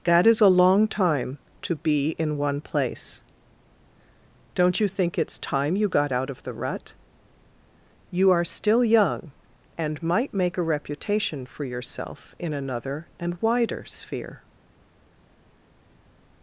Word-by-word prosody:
'That 170 0 +5
is 225 0 +7
a 210 - +9
long 185 +3 +6
time 155 -10 0 0.2
to 170 - -2
be 150 0 0
in 155 -2 -1
one 145 0 -1
place. 145 -4 -4 1.3
Don't 180 0 +3
you 210 - +3
think 185 -3 -2
it's - - 0
time 140 +5 -1
you 210 +1 +2
got 145 -6 +1
out 130 +2 -1
of 130 - -13
the - - -6
rut? - - -6 1.2
You 185 +1 +4
are 175 -1 +3
still 220 +7 +3
young, 220 -8 +3 0.5
and 155 -2 -3
might 175 +11 0
make 185 -2 0
a 180 - +1
reputation 155 - -2
for 145 +3 -8
yourself 125 -1 -6
in 170 -3 -4
another 135 +2 -5
and 175 0 -4
wider 230 +1 +1
sphere. - - -6
170 Hz, 135 wpm, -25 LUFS, 145-190 Hz, 1.3 s, a